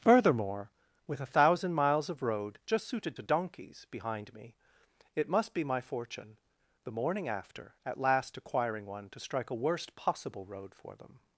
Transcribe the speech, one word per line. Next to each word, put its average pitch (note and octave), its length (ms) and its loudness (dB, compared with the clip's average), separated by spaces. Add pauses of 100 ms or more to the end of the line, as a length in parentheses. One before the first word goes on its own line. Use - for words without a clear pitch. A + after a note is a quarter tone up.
Furthermore, A2+ 680 6 (340)
with C#3+ 160 -6
a C3+ 60 -8
thousand E3 480 6
miles D3 340 2
of D3+ 140 -6
road G#2+ 420 -2
just - 220 -2
suited E3+ 280 -6
to - 60 -12
donkeys - 680 -4
behind G#2+ 420 -6
me, A#2 220 -18 (580)
it D3+ 140 0
must G3+ 260 0
be E3 120 -2
my C3 160 0
fortune A2+ 560 -10 (480)
the B2 60 -8
morning D3+ 360 -2
after - 480 -8 (100)
at - 140 -6
last C3 380 2
acquiring A2+ 480 -2
one G2+ 240 -10
to - 100 -16
strike - 300 -4
a C3 60 -2
worst D3 420 -2
possible G#2+ 480 -4
road G2 280 -14
for - 220 -14
them. - 240 -20 (180)